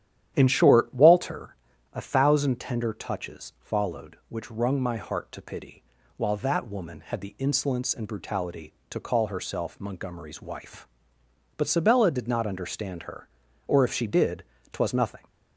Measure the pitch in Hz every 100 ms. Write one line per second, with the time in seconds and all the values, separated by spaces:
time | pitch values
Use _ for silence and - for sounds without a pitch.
0 | _ _ _ - 135 - 160 120 - 127
1 | 151 175 - - - _ _ _ _ -
2 | - 135 143 147 143 123 - 123 117 -
3 | - 104 - 76 - _ _ 104 101 76
4 | 78 - _ 113 - 110 120 139 127 113
5 | - 92 - - - 92 - - _ _
6 | _ - 110 104 131 170 113 98 82 82
7 | - 104 98 - 135 139 143 123 127 -
8 | 107 101 - 101 90 85 78 _ _ 110
9 | - 120 107 95 - 92 85 - 101 92
10 | 92 87 80 - 82 78 - - - _
11 | _ _ _ _ _ - 143 170 170 247
12 | 202 127 110 120 107 92 90 - 98 87
13 | - - - _ _ _ - 143 123 -
14 | 107 170 135 87 - _ _ - 113 123
15 | 117 - _ _ _